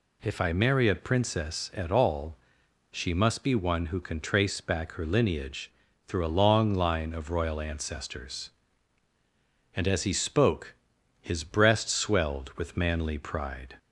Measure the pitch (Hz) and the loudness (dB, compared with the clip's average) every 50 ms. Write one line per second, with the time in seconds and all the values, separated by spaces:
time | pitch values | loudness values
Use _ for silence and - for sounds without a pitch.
0 | _ _ _ _ - 107 - - 95 85 85 92 113 127 139 135 123 107 92 - | _ _ _ _ -6 -6 -2 0 0 0 2 2 2 2 4 4 4 4 2 2
1 | - - 127 127 117 - - 90 78 78 - - - - - - 90 80 95 123 | 0 0 0 0 0 -2 -4 -4 -4 -4 -6 -8 -8 -8 -6 -6 -4 2 4 4
2 | 127 95 76 71 73 82 80 _ _ _ _ _ _ _ _ _ _ _ - - | 4 4 2 -2 -6 -8 -12 _ _ _ _ _ _ _ _ _ _ _ -10 -6
3 | - 92 85 87 107 117 - - _ 139 131 110 87 90 85 82 85 80 92 92 | -2 0 2 4 4 2 2 0 _ 0 0 0 2 0 0 0 0 -2 -4 -6
4 | - - 82 80 - - - 101 101 98 - - _ - 90 82 80 - - - | -4 -6 -8 -6 -4 0 2 2 2 2 -2 -6 _ -2 -2 -2 -2 -8 -8 -8
5 | 82 78 90 117 120 101 85 73 67 67 71 - - - _ _ _ _ _ _ | -4 0 2 2 2 2 0 -2 -6 -8 -10 -12 -14 -14 _ _ _ _ _ _
6 | _ - - 92 85 80 80 92 101 104 107 110 110 107 101 92 90 85 82 80 | _ -6 -4 -2 -2 0 4 6 6 6 6 6 4 2 2 2 2 2 0 0
7 | 80 80 82 82 76 76 87 85 82 80 78 78 76 78 78 76 - - - - | -2 -4 -6 -8 -6 -4 -2 -2 0 0 -2 -4 -4 -6 -6 -8 -8 -8 -8 -10
8 | - - - 73 71 69 - - - - _ _ _ _ _ _ _ _ _ _ | -10 -12 -12 -12 -12 -10 -12 -12 -12 -14 _ _ _ _ _ _ _ _ _ _
9 | _ _ _ _ _ _ _ _ _ _ _ _ _ _ _ 95 90 98 95 95 | _ _ _ _ _ _ _ _ _ _ _ _ _ _ _ -2 0 0 0 0
10 | - 101 87 - - - - 147 139 101 76 - - - - _ _ _ _ _ | 0 -2 -2 -2 -4 0 2 4 4 4 4 0 -10 -20 -20 _ _ _ _ _
11 | _ _ _ _ _ - 90 78 78 - - 104 107 110 113 - - - - - | _ _ _ _ _ -6 -6 -6 -6 -4 2 6 6 6 6 4 0 -4 -4 -4
12 | - - 104 92 80 76 71 69 69 - - - - - - 90 87 85 85 82 | 0 2 2 2 2 0 -4 -6 -8 -12 -10 -10 -10 -6 -2 -2 0 0 0 0
13 | 80 80 78 76 - - - 78 73 69 64 65 67 67 - - _ _ | -2 -4 -4 -6 -8 -8 -8 -6 -6 -8 -10 -12 -14 -16 -18 -20 _ _